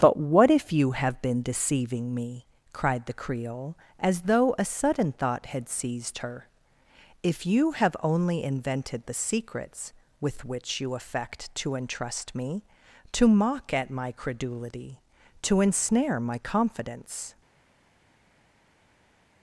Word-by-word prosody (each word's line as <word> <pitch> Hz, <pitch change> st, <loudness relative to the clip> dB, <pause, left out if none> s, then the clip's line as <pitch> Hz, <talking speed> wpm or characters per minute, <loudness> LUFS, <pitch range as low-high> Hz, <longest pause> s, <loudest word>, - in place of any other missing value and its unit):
"But 155 Hz, -, +9 dB
what 165 Hz, -, +8 dB
if 295 Hz, -, +4 dB
you 140 Hz, -4 st, +4 dB
have 130 Hz, -1 st, -1 dB
been 125 Hz, -1 st, 0 dB
deceiving 125 Hz, -1 st, -1 dB
me?" 120 Hz, +1 st, -7 dB, 0.3 s
cried 125 Hz, -4 st, 0 dB
the 125 Hz, -, -7 dB
creole, 125 Hz, +6 st, -7 dB, 0.2 s
as 185 Hz, -2 st, +2 dB
though 235 Hz, +5 st, +5 dB
a 200 Hz, -, +1 dB
sudden 275 Hz, -, +1 dB
thought 125 Hz, -1 st, -2 dB
had 135 Hz, -4 st, -7 dB
seized 120 Hz, -3 st, -4 dB
her; 120 Hz, 0 st, -10 dB, 0.7 s
"if 175 Hz, -1 st, -1 dB
you 265 Hz, -, +4 dB
have 205 Hz, -, +3 dB
only 165 Hz, +1 st, +1 dB
invented 130 Hz, -2 st, -4 dB
the 120 Hz, -, -7 dB
secrets 220 Hz, -, -3 dB, 0.3 s
with 145 Hz, -1 st, -4 dB
which 125 Hz, -1 st, -4 dB
you 130 Hz, -1 st, -4 dB
affect 125 Hz, -, -7 dB
to 140 Hz, -, -2 dB
entrust 125 Hz, -1 st, -5 dB
me, 140 Hz, +11 st, -5 dB, 0.5 s
to 245 Hz, -, +6 dB
mock 225 Hz, +5 st, +4 dB
at 130 Hz, -1 st, 0 dB
my 125 Hz, -2 st, -5 dB
credulity, 125 Hz, 0 st, -8 dB, 0.4 s
to 200 Hz, -2 st, +4 dB
ensnare 220 Hz, -, +4 dB
my 120 Hz, 0 st, -3 dB
confidence?" 225 Hz, -, -3 dB
135 Hz, 130 wpm, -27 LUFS, 125-195 Hz, 0.7 s, But